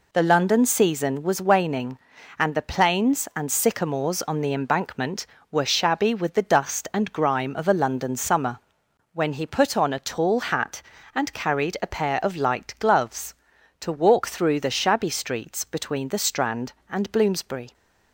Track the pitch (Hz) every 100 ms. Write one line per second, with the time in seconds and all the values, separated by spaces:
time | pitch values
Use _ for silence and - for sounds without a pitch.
0 | _ 175 170 170 185 226 247 - 190 147
1 | 139 139 165 190 185 190 170 131 123 131
2 | _ - - - 156 151 - - 180 180
3 | 233 277 - 156 147 - 226 - 165 135
4 | 143 180 - 151 143 139 135 160 - -
5 | 127 123 - - _ 151 135 - 175 165
6 | 214 226 170 214 196 151 139 - - 202
7 | 214 - 151 131 131 139 160 190 135 131
8 | 131 127 - 170 127 123 _ _ _ _
9 | _ 165 151 143 160 - 277 208 143 135
10 | - - 170 233 - 135 - - - -
11 | - 262 285 - 156 143 151 - - -
12 | 147 135 196 175 135 123 - - 220 180
13 | 117 - - - _ _ _ _ - 147
14 | 175 233 - - 170 147 139 - 185 220
15 | 175 - - 120 - - - 160 - 143
16 | 135 - - - 123 117 123 _ _ 185
17 | 196 226 214 180 - 135 120 _ _ _
18 | _